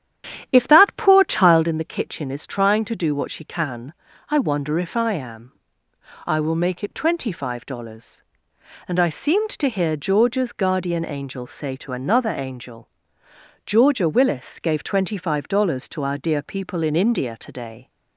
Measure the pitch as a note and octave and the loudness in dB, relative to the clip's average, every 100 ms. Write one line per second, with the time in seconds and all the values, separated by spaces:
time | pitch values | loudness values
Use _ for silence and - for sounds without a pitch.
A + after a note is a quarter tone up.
0 | _ _ - - - B3+ - D#4 G4+ - | _ _ -18 -16 2 2 8 8 8 4
1 | - F#4+ F#4 - F3+ E3 D#3+ D#3+ D#3+ - | 6 6 6 4 6 6 4 -2 -4 -6
2 | - - C3+ C#3 - - G3 G#3+ G#3+ G#3 | -6 -4 -6 -6 -6 0 2 2 -2 -2
3 | D#3+ C#3+ - - - - D3 A#2+ B2+ - | -2 -2 -4 -6 -8 -6 -4 -6 -12 -16
4 | _ - _ D4 F3+ D3 C#3+ D#3 F3+ A#3+ | _ -20 _ 0 2 0 0 -2 -2 -2
5 | A3+ F3 B2+ A2+ B2 _ _ _ _ _ | -2 -2 -6 -12 -18 _ _ _ _ _
6 | - - - D#3 D#3 E3 F3 F3+ G#3 - | -20 -12 -2 0 0 0 0 -2 -8 -2
7 | D#4 E4+ A3+ E3+ C3 B2 - B2 A#2 A2+ | -2 0 -4 -4 -6 -6 -6 -8 -8 -12
8 | - - _ _ _ _ - - - F3 | -18 -20 _ _ _ _ -20 -18 -4 0
9 | F3 - - F#4+ G#4+ - C4+ G#3+ E3 D#3 | 0 0 0 0 0 -2 -2 0 -2 0
10 | - G3 A#3 C4 B3 - F#3+ F#3 F3+ E3+ | 0 2 2 2 -4 -2 0 0 -2 -4
11 | - C#3+ C#3 C3+ B2 - C#3+ C3+ - B2+ | -4 -6 -6 -8 -10 -8 -8 -6 -8 -6
12 | C3+ A#3+ A#3 D#3 C3+ B2+ B2+ A2+ - _ | 0 0 0 -4 -6 -8 -12 -16 -20 _
13 | _ _ _ - - _ - G#3+ C#4 - | _ _ _ -20 -20 _ 2 4 4 4
14 | E3+ F#3 F3+ C3+ - - E3+ D#3 - G3 | 2 4 2 0 -8 -6 -2 -2 0 -2
15 | F#3+ G#3 F3 D3 - G3+ G3+ D#3+ - - | 0 -4 -2 -2 0 0 0 -2 -6 -4
16 | C#3 C#3+ E3 D3+ - G3 F#3 E3+ D#3+ D3+ | -4 -2 -2 -2 -2 -8 -4 -2 0 2
17 | A3 G#3+ B2+ A2+ - B2+ A#2 A2+ - _ | 2 0 -2 -6 -12 -10 -10 -12 -20 _
18 | _ | _